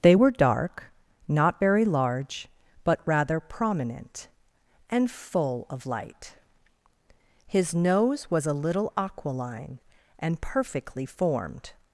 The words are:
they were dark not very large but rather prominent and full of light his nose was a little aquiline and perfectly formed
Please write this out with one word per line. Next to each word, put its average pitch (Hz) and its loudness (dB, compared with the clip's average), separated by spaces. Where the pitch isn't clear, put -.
they 175 10
were 240 6
dark 131 0
not 151 2
very 202 4
large 135 -2
but 170 2
rather 156 0
prominent 160 -6
and 247 2
full 135 -4
of 131 -10
light - -8
his 185 0
nose 196 2
was 156 0
a 151 0
little 170 -2
aquiline 127 -8
and 165 -4
perfectly - -4
formed 127 -4